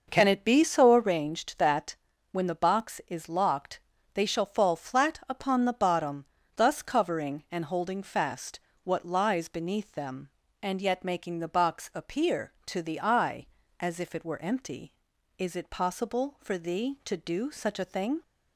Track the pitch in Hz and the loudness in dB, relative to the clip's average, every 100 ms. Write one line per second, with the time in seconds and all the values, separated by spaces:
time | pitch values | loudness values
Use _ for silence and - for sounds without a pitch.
0 | _ - 196 196 - 262 320 - 247 240 | _ 4 4 4 4 4 4 8 8 8
1 | 214 170 147 165 - - 160 147 - - | 4 0 -2 -6 -10 2 2 2 -2 -18
2 | _ _ _ 185 185 160 170 214 226 - | _ _ _ -4 -2 2 2 2 -2 -18
3 | - 170 160 170 196 139 - - _ _ | -10 -10 -4 0 2 0 -6 -20 _ _
4 | _ - 202 - 196 - 190 165 - 254 | _ -4 -2 0 -2 2 2 2 0 2
5 | 302 - - 262 269 254 247 240 190 170 | 2 -2 -12 -8 0 2 2 2 2 2
6 | 151 143 139 _ _ - 240 294 - 240 | 0 -8 -14 _ _ 2 2 2 0 0
7 | 180 165 143 143 _ 175 151 180 175 190 | 2 -2 -4 -6 _ -6 -4 -4 -4 -8
8 | 190 208 147 151 - - _ _ - 185 | -4 -2 -2 -6 -14 -16 _ _ -4 -4
9 | 175 185 214 180 160 170 170 208 - - | 0 0 2 0 -4 -8 -4 -4 -6 -10
10 | 139 131 143 _ _ _ 196 190 190 185 | -8 -10 -16 _ _ _ -6 -2 -2 -2
11 | 185 175 - 170 165 180 170 - - 165 | -2 -6 -6 -6 -2 2 2 0 -14 -14
12 | - 277 339 180 - _ - 185 165 156 | -8 -2 0 -2 -6 _ -8 -6 -6 -4
13 | 196 233 156 120 - _ _ _ 175 170 | 0 0 0 -4 -16 _ _ _ -6 -6
14 | 175 165 165 151 170 254 - 120 - _ | -8 -8 -8 -6 -4 -4 -6 -12 -14 _
15 | _ _ _ _ 185 180 - - 180 - | _ _ _ _ -6 -6 -10 -4 -4 -2
16 | 220 240 277 _ - 185 165 180 254 277 | -4 -4 -4 _ -8 -6 -4 -4 -4 -6
17 | - 180 - 170 269 - 214 - 185 190 | -8 -8 -4 -4 -4 -6 -6 -6 -6 -4
18 | 208 311 _ _ _ | -4 -4 _ _ _